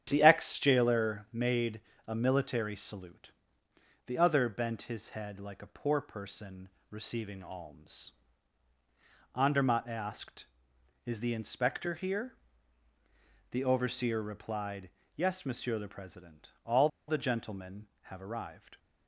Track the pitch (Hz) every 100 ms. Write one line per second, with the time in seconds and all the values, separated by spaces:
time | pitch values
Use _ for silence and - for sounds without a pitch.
0 | - 143 151 160 - - 143 127 120 117
1 | 110 104 104 113 123 120 117 104 _ _
2 | - 113 123 135 135 123 107 101 - 101
3 | 90 90 - _ _ _ _ _ _ _
4 | - 123 170 147 120 104 117 113 - 113
5 | - 110 104 101 101 98 98 - 143 147
6 | - 104 101 - 101 95 92 _ _ 107
7 | - 117 101 98 85 92 78 76 76 -
8 | - _ _ _ _ _ _ _ _ _
9 | _ - _ 127 139 139 131 117 123 113
10 | 107 - - - - _ _ _ _ _
11 | - 113 120 113 107 - 127 - 175 165
12 | 185 196 254 - _ _ _ _ _ _
13 | _ _ _ _ _ 123 131 127 123 -
14 | 120 113 104 104 - 107 101 98 92 _
15 | _ - 180 175 139 120 - 110 104 -
16 | 95 90 87 76 - _ - 120 151 _
17 | - 151 131 117 - 98 92 101 110 _
18 | - 92 95 113 90 85 - - _ _